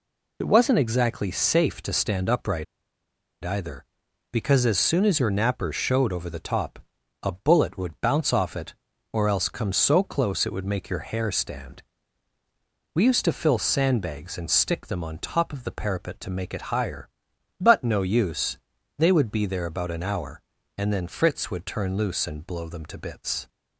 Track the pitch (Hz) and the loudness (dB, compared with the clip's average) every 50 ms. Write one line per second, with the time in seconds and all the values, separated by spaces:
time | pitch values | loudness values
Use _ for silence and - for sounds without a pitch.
0 | _ _ _ _ _ _ _ _ - 147 165 233 240 - 247 170 127 113 113 127 | _ _ _ _ _ _ _ _ 0 4 6 6 6 6 4 2 2 2 2 2
1 | 123 117 - - 107 95 90 - - - - 165 170 - - - - - 85 - | 2 0 0 -2 -4 -4 -2 -2 -2 2 2 2 2 2 -2 -4 -6 -4 -4 -2
2 | - - 101 92 92 95 123 - _ 104 90 80 78 _ _ _ _ _ _ _ | -2 0 0 0 2 0 0 0 _ -4 -2 -2 -4 _ _ _ _ _ _ _
3 | _ _ _ _ _ _ _ _ - 87 98 104 90 87 69 64 - _ _ _ | _ _ _ _ _ _ _ _ -6 -4 -2 -2 -4 -6 -10 -12 -14 _ _ _
4 | _ _ _ _ _ _ - 117 - - 139 131 120 120 101 - - - - 180 | _ _ _ _ _ _ -4 -4 2 4 4 4 4 2 2 2 0 2 2 4
5 | 208 214 170 - 135 107 98 98 107 123 127 - 92 80 - - - - 127 131 | 4 4 4 4 2 2 2 2 2 0 0 -2 -4 -4 -4 -4 -2 0 2 2
6 | 135 107 92 87 85 87 82 82 _ - 120 107 85 71 _ - - _ _ _ | 2 2 0 -2 -4 -6 -8 -6 _ -2 -2 -2 -2 -4 _ -16 -20 _ _ _
7 | _ _ _ _ - 98 90 - _ 143 170 165 113 87 - - 90 87 80 _ | _ _ _ _ -4 -4 -4 0 _ 4 6 6 6 2 0 -4 -6 -6 -4 _
8 | - 117 135 160 151 - - 110 92 - - 87 80 - - _ _ _ _ _ | 0 2 2 2 0 2 2 2 0 0 -4 -8 -8 -8 -14 _ _ _ _ _
9 | _ _ - 113 104 104 101 95 - - - - 110 98 95 - - - 147 180 | _ _ -2 0 2 2 2 0 -2 -4 -4 -2 -2 0 0 0 2 4 4 4
10 | 196 - - - 127 101 95 - - - 101 98 95 98 101 98 - - 92 78 | 2 2 0 0 0 0 0 -2 -2 -2 -2 -2 -2 -2 -2 -2 -2 -4 -6 -6
11 | - - - 113 113 107 - - - - 73 67 67 - - - _ _ _ _ | -4 -4 -4 -2 -2 -2 -2 -2 -4 -4 -8 -10 -10 -12 -16 -18 _ _ _ _
12 | _ _ _ _ _ _ _ _ _ _ _ _ _ _ _ _ _ _ _ 156 | _ _ _ _ _ _ _ _ _ _ _ _ _ _ _ _ _ _ _ 2
13 | 208 254 247 - - 170 143 - - 156 127 104 - - - 139 135 135 131 113 | 4 4 2 2 0 0 -2 2 2 2 2 2 2 -2 0 2 2 2 2 2
14 | 90 85 73 71 78 87 - - 82 - - - - - 87 - - - 101 87 | 0 -4 -8 -8 -10 -10 -8 -8 -4 0 0 0 2 0 -2 -4 -2 -6 -4 -4
15 | 85 80 80 80 - - - 165 170 - 147 131 123 - - - - 107 95 90 | -2 -4 -6 -6 -8 -2 0 -2 -2 0 -4 -8 -8 -8 -6 -4 -2 -2 -2 -2
16 | - 90 87 _ - 98 92 95 92 - - 87 - - 120 123 120 92 73 - | -4 -8 -10 _ -6 -4 -4 -4 -4 -4 -6 -8 -6 -4 -2 -2 -2 -2 -6 -10
17 | - _ _ _ _ _ _ _ _ _ _ _ 185 226 226 - - 117 107 101 | -14 _ _ _ _ _ _ _ _ _ _ _ 4 4 4 4 4 2 2 2
18 | 95 92 101 120 107 87 80 - - - - _ _ _ _ _ _ _ _ - | 2 4 4 2 2 2 -2 -4 -6 -6 -6 _ _ _ _ _ _ _ _ 2
19 | 156 180 190 160 131 107 - 110 104 92 95 90 87 85 80 92 90 87 85 82 | 4 4 6 4 4 2 0 -2 0 0 0 -2 -2 -2 -2 -4 -4 -2 -2 -2
20 | 87 95 104 90 73 69 73 - _ _ _ _ _ _ _ - 101 104 104 95 | -2 -2 -2 -2 -4 -6 -10 -16 _ _ _ _ _ _ _ -2 0 0 2 0
21 | 90 85 - - - 165 - - - - 95 87 - - - 110 101 92 95 101 | -2 -4 -2 2 2 2 2 0 -6 -6 -6 -6 -6 -6 -4 -2 -2 0 0 0
22 | 107 98 - - - 87 78 76 73 - 87 85 85 82 82 82 78 - - 82 | 0 -2 -2 -4 -6 -6 -6 -8 -8 -6 -6 -6 -6 -6 -8 -8 -8 -10 -10 -10
23 | 82 82 80 - _ - - - - _ _ _ _ _ _ | -10 -10 -10 -10 _ -8 -8 -8 -10 _ _ _ _ _ _